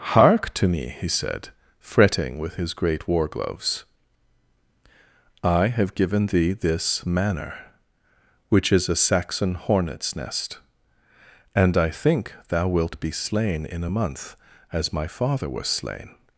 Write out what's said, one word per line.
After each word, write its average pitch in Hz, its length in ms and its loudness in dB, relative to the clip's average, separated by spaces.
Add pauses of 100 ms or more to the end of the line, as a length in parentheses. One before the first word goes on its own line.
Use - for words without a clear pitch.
'"Hark 165 520 4
to 101 120 2
me," 78 220 0
he - 180 -8
said, - 420 -6 (300)
fretting 78 580 2
with 78 180 -6
his 85 180 -4
great 80 340 -2
war 85 200 2
gloves. - 580 -6 (1600)
"I 87 240 4
have 113 280 0
given 101 300 2
thee 90 280 2
this - 520 -2
Manor, 90 480 -2 (960)
which 101 220 4
is 92 180 4
a 85 60 0
Saxon 90 580 0
hornets' 90 640 -2
nest, - 440 -8 (960)
and 92 220 4
I 82 140 2
think 147 420 0 (160)
thou 87 180 0
wilt 85 320 0
be 80 120 -4
slain 98 540 -2
in 85 180 -6
a 85 60 -4
month 90 480 -4 (360)
as 82 220 -2
my 78 120 -2
father 123 440 -2
was 62 180 -6
slain. - 480 -8 (220)